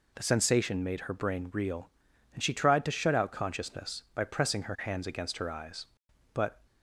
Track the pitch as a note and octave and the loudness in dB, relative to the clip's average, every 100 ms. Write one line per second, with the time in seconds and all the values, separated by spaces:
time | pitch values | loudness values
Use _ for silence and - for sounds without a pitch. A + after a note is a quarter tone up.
0 | _ - - A#2+ - B2 - F#2+ F#2 F#2 | _ -8 2 4 6 4 4 0 0 -4
1 | - F#2 G2+ F#2 F2+ G2+ G2 E2+ - _ | -4 -2 0 0 -2 -2 -2 -2 -8 _
2 | _ _ _ - - B2 D3 C#3+ D3 - | _ _ _ -4 -2 4 6 6 2 0
3 | E3 C#3 G2+ - G2 - - G2 G2 - | 2 2 0 -2 -4 -4 -6 -8 -10 -12
4 | _ - G#2+ - C#3+ G#2+ G2 G2 - F#2+ | _ -4 -2 0 0 0 -4 -6 -4 -4
5 | F#2 F2+ F2 - F2 D#2+ D#2+ - - _ | -4 -4 -6 -4 -4 -6 -8 -12 -16 _
6 | _ _ _ - G#2+ - _ _ | _ _ _ -2 -2 -2 _ _